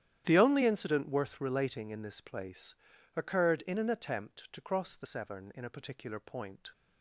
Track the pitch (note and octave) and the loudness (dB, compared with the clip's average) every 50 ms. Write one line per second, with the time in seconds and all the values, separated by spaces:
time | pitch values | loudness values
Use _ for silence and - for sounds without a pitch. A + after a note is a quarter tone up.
0 | _ _ _ _ _ - D#3+ F3+ A3 C4+ C#4+ C#4 B3+ A#3 G#3+ - - - D3+ C#3+ | _ _ _ _ _ 6 8 8 10 8 8 6 4 4 2 2 0 2 2 2
1 | D3 D#3 C3+ C#3+ C#3+ - - - C#3 C3 B2+ C3+ C#3 C3 - C3 A2 G#2+ G#2+ G#2+ | 2 2 0 0 0 0 -4 -4 -2 0 0 0 0 0 -2 -6 -8 -6 -8 -8
2 | G#2+ G#2 - - _ - - G#2+ F#2+ F#2+ F#2 - - - - _ _ _ - - | -8 -8 -10 -12 _ -8 -8 -8 -8 -8 -10 -14 -16 -16 -18 _ _ _ -20 -20
3 | _ _ _ E3 D#3+ - G3 F#3+ F3 E3+ E3 D3 - - F3+ G#3+ A3 A3+ A#3 A3+ | _ _ _ -6 -6 -2 2 4 4 4 4 2 -2 -6 -4 -2 0 -2 -2 -4
4 | - - C3 G#2 G#2 - _ - - - - - _ - G3 F#3+ F3+ - - - | -2 -4 -4 -4 -4 -8 _ -20 -18 -18 -18 -18 _ -2 -2 -2 -2 -4 -12 -14
5 | - - - B2 G#2 - G2+ F#2+ F#2+ G2+ - C3+ B2 A#2+ - C#3+ - - C3 - | -14 -10 -8 -8 -8 -8 -10 -10 -10 -12 -12 -10 -10 -10 -10 -10 -12 -12 -12 -10
6 | - B2 G#2+ G#2 _ - - B2+ G#2+ G2 G2 - _ - - _ _ _ _ _ | -8 -8 -8 -8 _ -10 -8 -8 -8 -8 -12 -16 _ -20 -20 _ _ _ _ _